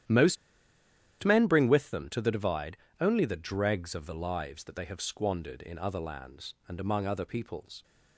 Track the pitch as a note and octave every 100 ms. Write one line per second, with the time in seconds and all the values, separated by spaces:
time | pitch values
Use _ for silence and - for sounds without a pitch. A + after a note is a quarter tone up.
0 | - A2 E3 - _ _ _ _ _ _
1 | _ _ G3 A3 A3+ D#3 B2 C#3+ - E2
2 | C#2+ - A2 G#2 G2 D#2 D2+ - _ _
3 | F#3 A#3 C3+ E2 - G2 G#2 G#2 E2+ F2
4 | D2+ D#2+ F2 F2 D2 C#2+ - - F2 F#2+
5 | - - G#2 F2+ D#2 C2 - E2 G2 F#2
6 | E2 C#2+ C2 C2+ - - - F2 G2 G#2
7 | G2 F#2+ F2 A#2+ A2 D#2+ _ - _ _
8 | _